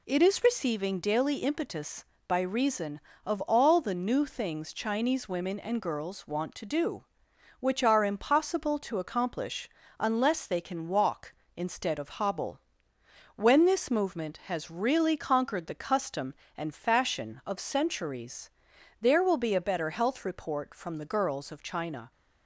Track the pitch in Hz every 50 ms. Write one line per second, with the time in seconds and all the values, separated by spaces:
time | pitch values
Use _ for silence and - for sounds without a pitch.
0 | _ - 262 285 330 381 392 - - 480 480 - - 254 226 202 190 196 196 180
1 | - 208 208 233 269 285 294 - - 277 294 - 285 - - 156 151 - - -
2 | - _ _ _ _ - 180 180 185 185 196 233 269 285 254 - 170 151 147 151
3 | _ - - _ _ - 214 196 - - 226 233 269 302 339 349 - 220 185 175
4 | 180 202 247 277 - - - - 220 170 156 156 156 - - - - 220 202 214
5 | 233 247 262 262 - - 185 175 180 190 196 202 - 214 240 226 - 180 151 147
6 | 151 175 202 - - - 147 151 160 - - - 220 202 285 330 339 214 123 98
7 | _ _ _ _ _ _ _ _ _ - - _ - 262 262 - 262 226 220 214
8 | 208 202 202 196 - - 285 311 311 - - 311 - 302 294 285 - - 240 190
9 | 185 - - 240 247 254 - - 101 107 - - - - _ _ - - - _
10 | - 220 226 226 254 294 320 - - - 185 175 170 - 185 165 160 165 185 202
11 | 208 160 110 - - - _ _ _ _ _ - 175 180 - - - 175 156 147
12 | 143 - - - 214 202 190 160 127 98 85 - _ _ _ _ _ _ _ _
13 | _ _ - - - - _ - 202 226 254 294 339 359 381 370 - - 247 220
14 | 202 185 - 165 160 156 156 - - - 185 160 - - 165 170 196 247 294 330
15 | 320 320 320 285 - - 269 254 254 - 226 180 165 - - _ - - 269 -
16 | - - - 165 131 131 - _ - _ _ - 151 156 147 - - 233 226 240
17 | 262 247 - - 113 110 110 135 _ - 196 - - - - 277 311 339 - -
18 | 185 147 135 123 117 120 - - - - _ _ _ _ _ - - - _ _
19 | 220 240 285 339 370 370 339 262 240 226 196 180 170 208 185 170 160 156 156 208
20 | 233 254 269 - - 190 175 - - 175 151 147 143 - - - - 175 165 151
21 | 151 151 - 214 196 165 135 139 143 - 160 143 - - - 170 165 170 151 123
22 | 113 - _ _ _ _ _ _ _